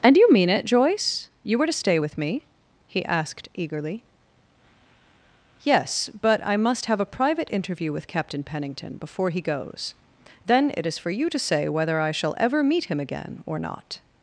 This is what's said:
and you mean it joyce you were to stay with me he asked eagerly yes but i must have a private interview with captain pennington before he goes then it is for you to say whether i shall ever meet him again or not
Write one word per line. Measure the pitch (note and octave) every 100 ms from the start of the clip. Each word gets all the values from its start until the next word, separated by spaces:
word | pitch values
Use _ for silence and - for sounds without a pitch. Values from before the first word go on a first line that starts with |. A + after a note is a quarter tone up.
and | A#3+ C#4+
you | A#4
mean | A3+ F3
it | G3+
joyce | - A#3+ C#4 G#4 - - - _
you | - A#3
were |
to | D#4
stay | D#4 - E3
with | D3+ -
me | D3+ B3+ _ _ _ _ _
he | F#3+
asked | - E3+ D#3 - -
eagerly | - D#3+ D3+ D3+ A3 _ _ _ _ _ _ _ _ _ _ _ _ _ _ _ _
yes | C#4+ C4 - - - -
but | A3 A3
i | - G#3
must | A3+ B3
have | - G#3
a |
private | G3+ - C4+ D#4+ D#4
interview | G3+ F3+ F3 D#3+
with | D3 -
captain | E3+ - C#3+
pennington | C#3+ D3+ C#3+ C#3+ D#3+ D#3
before | D#3 - F#3
he | E3+
goes | D#3+ C#3+ - - - - _ _ - -
then | - B3 C#4+
it | -
is | E3 -
for | E3+
you | G3+ E4
to | C4+
say | - D3+ D3+
whether | D3+ D#3+ D#3+
i | D#3
shall | D#3 D#3 -
ever | A#3+ D4+
meet | C#4 E4+
him | - D3
again | C#3+ C#3+ - -
or | - D#3
not | - - _ - _ _